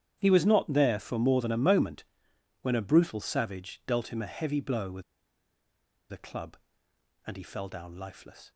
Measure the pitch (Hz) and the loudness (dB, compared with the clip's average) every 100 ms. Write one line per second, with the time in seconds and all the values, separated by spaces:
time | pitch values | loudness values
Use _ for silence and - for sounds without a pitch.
0 | _ _ 196 185 170 214 - 143 135 104 | _ _ 4 6 6 4 4 2 4 2
1 | - 117 120 127 117 113 143 202 95 78 | -4 0 2 2 2 2 4 4 2 -6
2 | - _ _ _ _ _ 131 120 98 160 | -20 _ _ _ _ _ -2 -2 4 4
3 | 170 107 - 135 110 95 92 - - 120 | 4 -6 -4 -4 -4 -8 -12 -12 -2 -2
4 | 117 117 101 - 156 143 120 120 98 92 | -2 -6 -6 -6 -4 -4 -2 -4 -4 -8
5 | - _ _ _ _ _ _ _ _ _ | -14 _ _ _ _ _ _ _ _ _
6 | _ 98 - 110 85 - _ _ _ _ | _ -16 -10 -10 -10 -14 _ _ _ _
7 | _ _ - 98 87 - 98 90 87 87 | _ _ -12 -12 -10 -8 -8 -8 -12 -10
8 | 95 - - - - | -12 -12 -20 -20 -20